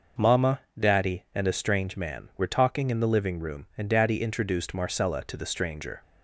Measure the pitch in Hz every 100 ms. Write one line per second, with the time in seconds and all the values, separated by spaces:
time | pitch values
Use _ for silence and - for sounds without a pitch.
0 | _ - 110 127 131 135 _ - 107 98
1 | 95 90 _ 104 95 - - 98 95 95
2 | 82 62 - - 92 - 127 - 135 113
3 | 113 110 98 87 80 71 - - 104 110
4 | 110 110 113 - 101 90 - 92 90 -
5 | 98 71 - 80 76 - 87 78 69 -
6 | _ _